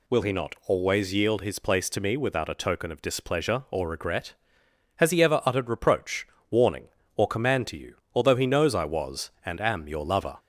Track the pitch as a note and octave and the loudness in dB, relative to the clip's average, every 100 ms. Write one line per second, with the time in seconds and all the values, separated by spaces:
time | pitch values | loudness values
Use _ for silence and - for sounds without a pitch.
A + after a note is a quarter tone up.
0 | _ A#2+ G2+ F#2+ D2 - - F#2 F#2 G2+ | _ 0 0 -2 -6 -10 -2 0 2 2
1 | F#2 G2 G#2 G#2+ G2 F#2 - F#2+ - - | 0 0 0 0 -4 -6 0 0 0 -4
2 | G2 C3 A#2 E2 D#2+ D2+ - E2+ E2+ D#2 | -4 -2 -2 -2 -4 -4 -4 -4 -6 -8
3 | - - - F2 F#2+ B2 - F#2 E2+ E2 | -8 -8 -4 -4 -2 -4 -4 -4 -4 -6
4 | E2+ G2 - _ _ _ _ _ _ - | -4 -4 -6 _ _ _ _ _ _ 0
5 | E3 F3 E3 D3+ - B2+ A#2 A#2 D#3+ A#2 | 2 4 4 4 0 -2 -2 0 2 2
6 | - - - _ _ A2+ A#2 C2 - _ | -2 -10 -10 _ _ 4 4 2 -12 _
7 | _ - G#2 A2+ B2 C3+ A2+ D2 B1+ - | _ 0 0 2 0 0 -2 -10 -16 -20
8 | _ B2 B2 B2 B2+ C#3 D3+ G2+ D2+ D#2+ | _ 2 4 4 2 4 2 2 -2 -4
9 | C2+ C2+ - _ - E2+ A2 G2 D2 D2+ | -4 -8 -12 _ -10 -4 -4 -4 -6 -6
10 | D2+ G2 D2 - | -2 -2 -2 -12